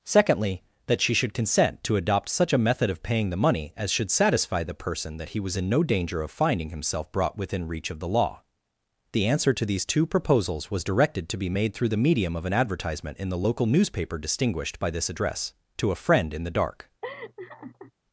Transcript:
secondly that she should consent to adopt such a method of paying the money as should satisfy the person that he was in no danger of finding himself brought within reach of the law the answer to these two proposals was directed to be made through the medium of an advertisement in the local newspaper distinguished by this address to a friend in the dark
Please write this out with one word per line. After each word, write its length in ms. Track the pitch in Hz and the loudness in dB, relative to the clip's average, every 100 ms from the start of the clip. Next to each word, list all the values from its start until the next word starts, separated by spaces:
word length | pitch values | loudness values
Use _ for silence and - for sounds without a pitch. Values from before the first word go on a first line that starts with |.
secondly 580 | - 208 208 117 104 90 _ _ - | 6 4 6 2 0 -4 _ _ -2
that 120 | 117 | 0
she 140 | - | 2
should 200 | 117 117 | 0 0
consent 500 | - 110 - 147 - | -2 0 4 2 0
to 120 | - | 0
adopt 340 | 104 87 101 - | 0 2 0 0
such 240 | - 175 | -2 2
a 100 | 131 | 4
method 260 | 110 127 107 | 2 2 0
of 140 | 87 | -2
paying 260 | - 113 101 | -2 0 0
the 80 | 87 | 2
money 340 | 147 98 76 - | 2 2 -4 -6
as 140 | 104 | -2
should 180 | - 107 | -2 0
satisfy 540 | - 208 131 - 90 | 2 4 2 0 -2
the 100 | 80 | -4
person 440 | 80 95 82 80 80 | -6 -6 -6 -6 -8
that 120 | 78 | -6
he 100 | 110 | -6
was 160 | 95 | -4
in 140 | 92 92 | -2 0
no 140 | 127 | 2
danger 400 | 160 101 87 85 | 2 0 0 -2
of 80 | 78 | -6
finding 400 | - 156 104 80 | -2 0 0 -4
himself 400 | 82 - 82 80 | -6 -4 -6 -4
brought 260 | 98 85 101 | -2 -2 -2
within 300 | 95 92 82 | -4 -4 -4
reach 240 | 82 - | -6 -6
of 80 | 80 | -6
the 80 | 87 | -2
law 340 | 113 95 - _ _ _ _ _ _ _ | 0 0 -4 _ _ _ _ _ _ _
the 140 | 117 104 | 0 2
answer 260 | 147 139 | 2 2
to 120 | 127 | 2
these 200 | 104 98 | 0 -2
two 220 | - 151 160 | 0 0 2
proposals 640 | 185 - 127 92 78 - | 0 4 2 2 -6 -4
was 140 | 98 | -4
directed 440 | - 98 156 98 82 | 0 2 2 0 -4
to 80 | 98 | -4
be 120 | 95 | 0
made 240 | 95 110 | 0 0
through 160 | - 120 | 0 0
the 80 | 107 | 2
medium 380 | 135 143 87 85 | 4 4 2 -2
of 100 | 90 | 0
an 80 | |
advertisement 640 | 101 139 90 85 78 80 - | 0 0 -2 -4 -4 -6 -6
in 120 | 95 | -4
the 80 | 90 | 0
local 280 | 101 117 113 | 0 2 2
newspaper 520 | 147 202 - 80 82 | 4 2 0 -4 -6
distinguished 600 | 76 - 123 82 71 - | -6 -2 0 0 -6 -4
by 100 | 92 | -4
this 200 | 80 - | -2 -4
address 440 | 82 - - - _ _ - | -2 -2 -2 -10 _ _ -2
to 140 | 110 | -2
a 40 | 87 | 0
friend 380 | - 156 80 | 2 4 2
in 100 | 76 | -2
the 80 | 85 | -2
dark 380 | 85 76 - - _ 508 554 494 - 359 - 247 - - _ _ | 0 -2 -4 -20 _ -12 -10 -14 -14 -16 -14 -16 -18 -20 _ _